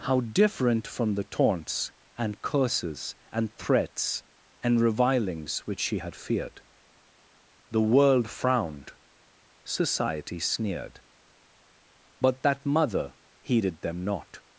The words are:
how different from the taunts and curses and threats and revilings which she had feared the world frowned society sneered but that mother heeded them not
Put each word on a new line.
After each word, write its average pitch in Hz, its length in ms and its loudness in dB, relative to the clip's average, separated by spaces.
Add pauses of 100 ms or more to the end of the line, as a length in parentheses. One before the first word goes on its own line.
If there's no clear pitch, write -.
how 131 160 4
different 120 640 2
from 110 260 0
the 101 100 0
taunts - 680 0 (260)
and 110 240 -4
curses 120 720 -2 (160)
and 113 240 -2
threats - 680 -2 (400)
and 120 180 4
revilings 113 800 2
which 101 200 -6
she - 200 -2
had 90 180 -6
feared - 460 -4 (1080)
the 113 120 2
world 127 480 4
frowned 90 640 -2 (680)
society 87 760 -4
sneered 82 640 -6 (1160)
but 131 240 2
that 139 200 0
mother 117 500 0 (280)
heeded 98 400 0
them 87 240 -6
not - 340 -6 (180)